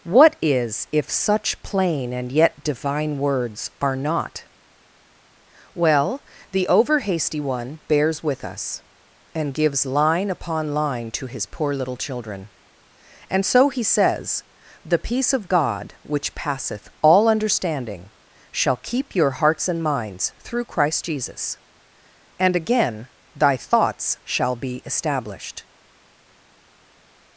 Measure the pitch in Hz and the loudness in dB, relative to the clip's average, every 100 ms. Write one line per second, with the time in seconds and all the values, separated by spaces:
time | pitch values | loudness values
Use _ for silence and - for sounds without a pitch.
0 | 170 208 302 - 160 131 120 - - 151 | 4 6 6 6 0 2 0 -4 -2 -2
1 | - - - 214 - - - 190 185 151 | 0 -2 0 0 -2 -8 -4 0 0 0
2 | 123 123 123 143 160 - - 131 143 143 | -2 -4 -2 4 2 2 -6 -4 -2 -2
3 | 156 143 143 135 120 107 - _ 139 131 | -2 -2 0 0 -2 -6 -10 _ -2 0
4 | 143 165 - - - _ _ _ _ _ | -2 -2 -4 -10 -18 _ _ _ _ _
5 | _ _ _ _ _ - - - 165 143 | _ _ _ _ _ -20 -16 0 4 4
6 | 156 269 - - - 190 180 185 233 302 | 2 -4 -10 -20 -4 -2 4 4 4 0
7 | 202 170 - 151 143 127 120 156 - 147 | 0 -2 -2 -4 -4 -4 -6 -10 0 2
8 | 156 156 156 135 92 151 - - _ _ | 2 0 -4 -4 -6 -6 -8 -8 _ _
9 | _ _ _ 160 147 139 151 139 135 139 | _ _ _ -4 -4 0 0 0 0 2
10 | 151 170 202 180 - 160 156 147 151 123 | 2 2 -2 -6 -4 -4 -2 -2 -2 -4
11 | 113 - 127 117 - - 147 139 127 127 | -6 -8 -8 -8 -8 -4 -4 -2 -4 -6
12 | - 123 113 98 104 _ _ _ _ _ | -6 -8 -8 -10 -12 _ _ _ _ _
13 | - - - 190 190 247 277 254 220 - | -20 -20 -4 -2 2 4 4 2 0 2
14 | 175 107 - - - _ - - 160 165 | 2 0 -4 -6 -8 _ -20 -20 -2 -2
15 | - 247 254 254 185 175 127 98 - - | 0 0 0 -2 0 2 2 -2 -8 -16
16 | - 147 - - 151 135 - 104 - - | -4 -4 -4 -6 -6 -4 -4 -6 -12 2
17 | 156 180 226 220 208 - 180 147 117 90 | 6 6 6 2 0 -2 -2 -4 -6 -10
18 | 90 _ _ _ - - 156 127 - 247 | -14 _ _ _ -12 -2 0 0 -2 -4
19 | - 190 143 131 156 160 - 165 160 139 | -2 2 2 4 2 2 -2 0 0 -2
20 | 107 90 - - - 240 233 - 151 - | -4 -4 -6 -6 -8 -6 -4 0 0 0
21 | - 147 - - - - _ _ _ _ | -4 -6 -6 -6 -6 -6 _ _ _ _
22 | _ _ _ - 185 175 160 247 143 107 | _ _ _ 0 2 2 0 2 2 -2
23 | 123 _ _ 139 147 131 - - 123 - | -12 _ _ 2 2 2 2 2 2 0
24 | - - - - 127 123 127 123 123 - | -4 -6 -6 -2 -2 -2 -6 -8 -6 -4
25 | 156 139 110 95 - - - _ _ _ | -2 -2 -4 -12 -12 -16 -20 _ _ _
26 | _ _ _ _ _ _ _ _ _ _ | _ _ _ _ _ _ _ _ _ _
27 | _ _ _ | _ _ _